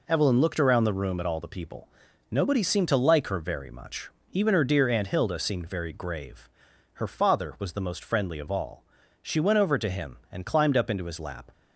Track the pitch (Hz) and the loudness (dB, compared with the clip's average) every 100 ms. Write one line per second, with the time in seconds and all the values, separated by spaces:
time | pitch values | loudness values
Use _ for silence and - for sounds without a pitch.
0 | - 160 143 123 156 - 135 120 110 95 | 0 4 6 6 4 4 4 4 4 2
1 | 98 90 87 80 80 95 82 58 - _ | 0 0 -2 -2 -6 -8 -8 -12 -16 _
2 | _ _ _ 117 214 277 185 202 180 131 | _ _ _ -2 0 0 0 0 2 2
3 | 135 160 - 92 82 78 67 60 - - | 4 4 2 -4 -4 -6 -8 -14 -12 -14
4 | - _ _ 185 214 185 131 143 127 113 | -14 _ _ -2 2 2 4 4 4 2
5 | 98 165 110 85 - 92 82 90 82 76 | 0 0 0 -2 -4 -4 -4 -6 -6 -6
6 | 90 80 69 57 - _ _ _ _ - | -6 -6 -8 -16 -20 _ _ _ _ -8
7 | 107 - 202 147 82 - 98 - 92 87 | -8 0 2 2 -2 -6 -8 -4 -6 -6
8 | - 110 95 78 76 98 65 - _ _ | -2 -2 -2 -6 -4 -4 -4 -12 _ _
9 | _ _ - 160 175 220 190 135 101 92 | _ _ -6 -2 2 2 2 0 0 -4
10 | 73 58 _ 92 90 156 151 127 110 101 | -8 -12 _ -12 -2 2 4 2 0 -4
11 | 87 82 76 62 - _ _ | -4 -8 -10 -10 -18 _ _